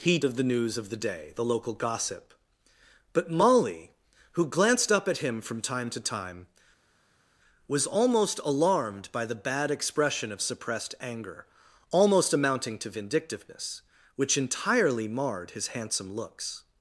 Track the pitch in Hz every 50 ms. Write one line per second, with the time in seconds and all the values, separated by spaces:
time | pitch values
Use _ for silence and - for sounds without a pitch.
0 | - 170 175 160 143 135 120 123 131 127 123 120 117 113 107 117 107 98 113 110
1 | 107 104 92 80 73 76 76 - 117 120 120 110 - 120 110 - 123 117 113 113
2 | - - 95 87 - _ - _ _ _ _ _ _ _ _ _ _ _ _ _
3 | _ _ _ 165 185 - 165 165 196 240 254 240 156 104 85 80 80 - _ _
4 | _ _ _ _ _ _ _ 165 170 135 - 160 196 226 247 240 - - 214 196
5 | 190 190 165 - 151 131 113 110 - - 117 113 - - 127 127 120 117 - 127
6 | - - 123 104 95 92 90 90 90 _ _ _ _ _ _ _ _ _ _ _
7 | _ _ _ _ _ _ _ _ _ _ _ _ _ - 139 143 - - - 202
8 | 240 254 240 220 208 190 - - - 143 143 139 160 185 196 165 123 107 101 98
9 | 95 - - 120 117 110 120 107 - 131 131 139 147 143 147 143 - - - 151
10 | 147 143 - - - 110 104 95 - - 120 - - - 117 107 - - - _
11 | - 123 117 113 107 92 80 - - _ _ _ _ - _ _ _ _ - 175
12 | 208 208 196 185 160 - - 147 143 139 131 123 - 123 110 101 - 110 98 110
13 | 101 101 143 160 160 - 110 101 - - - - - - - - _ _ _ _
14 | _ _ _ - 139 135 - 147 135 123 - - - 202 240 247 202 151 123 113
15 | 110 107 113 127 143 135 104 90 87 - - 110 - - - 123 113 104 - -
16 | 98 95 98 113 107 - _ - - - - - _ _ _ _